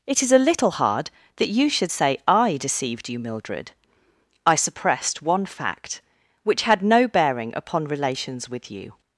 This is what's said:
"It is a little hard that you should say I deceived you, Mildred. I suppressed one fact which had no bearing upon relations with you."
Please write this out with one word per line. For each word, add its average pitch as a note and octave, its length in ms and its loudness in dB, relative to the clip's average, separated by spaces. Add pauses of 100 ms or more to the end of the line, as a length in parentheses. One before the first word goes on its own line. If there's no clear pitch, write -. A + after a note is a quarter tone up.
"It C4+ 160 0
is B3 80 2
a C4 80 8
little C4 320 2
hard A#2 380 0 (280)
that D3+ 120 0
you B3+ 200 2
should F#3+ 220 -2
say C#3 380 0
I G3 300 4
deceived C3 520 -6
you, A#2+ 100 -6
Mildred. A2 540 -8 (760)
I E3 80 6
suppressed - 680 -2
one F3 240 0
fact - 560 -8 (420)
which - 200 0
had G#3+ 200 2
no A#3 240 4
bearing C3 480 0
upon D#3 320 -4
relations C3+ 640 -4
with B2 220 -10
you." G2 240 -12 (220)